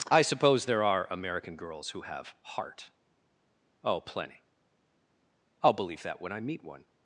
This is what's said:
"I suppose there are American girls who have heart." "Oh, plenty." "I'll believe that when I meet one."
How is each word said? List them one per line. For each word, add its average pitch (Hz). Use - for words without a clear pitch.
"I 160
suppose 139
there 110
are 95
American 90
girls 80
who 95
have 73
heart." -
"Oh, 98
plenty." -
"I'll 131
believe 90
that 78
when 90
I 101
meet 131
one." 71